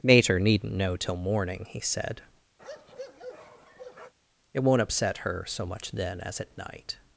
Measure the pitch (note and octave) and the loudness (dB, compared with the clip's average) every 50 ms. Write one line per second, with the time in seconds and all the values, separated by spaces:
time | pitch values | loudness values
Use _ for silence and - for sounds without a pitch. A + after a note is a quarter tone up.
0 | - - B2+ A#2+ - - F#2+ F2+ F#2+ G#2+ A2 G2+ - A2 G#2+ G2 G2 F#2 F2+ F2 | 8 10 8 8 8 6 2 4 6 6 4 4 2 -2 -2 0 0 0 0 -2
1 | - - F2+ F2+ F2 F#2 G#2+ G#2+ F#2+ F2+ F#2 F#2 - - - - - - - - | -4 -4 -4 -4 -2 -2 0 0 -2 -2 -6 -8 -10 -12 -12 -6 -4 -4 -4 -4
2 | - - - - - - _ _ _ _ _ _ - - D5+ - - - - - | -4 -6 -8 -12 -14 -20 _ _ _ _ _ _ -18 -16 -16 -16 -20 -20 -16 -16
3 | C5+ - - D4 A#4+ B4+ - E5 - - B4 B4 - - - - B4+ - - - | -16 -16 -16 -16 -16 -16 -16 -16 -20 -20 -20 -20 -20 -20 -20 -20 -20 -18 -18 -18
4 | - - _ _ _ _ _ _ _ _ - C#3 C3 C3 C3 A#2+ G#2+ - - - | -20 -20 _ _ _ _ _ _ _ _ -4 0 4 4 4 4 4 0 0 -2
5 | A#2 F#2+ - - - - F2 F2+ - - - - F#2+ F2+ F#2+ - - - - G#2+ | -2 -2 -2 -4 -6 -6 -6 -6 -6 -8 -8 -6 -6 -6 -6 -8 -10 -8 -6 -4
6 | F#2 F2+ F#2 F#2 F#2 F#2+ G2 - - - _ - - - - - _ - - - | -4 -4 -6 -8 -10 -10 -10 -10 -12 -12 _ -14 -14 -14 -14 -14 _ -12 -12 -12
7 | _ _ _ | _ _ _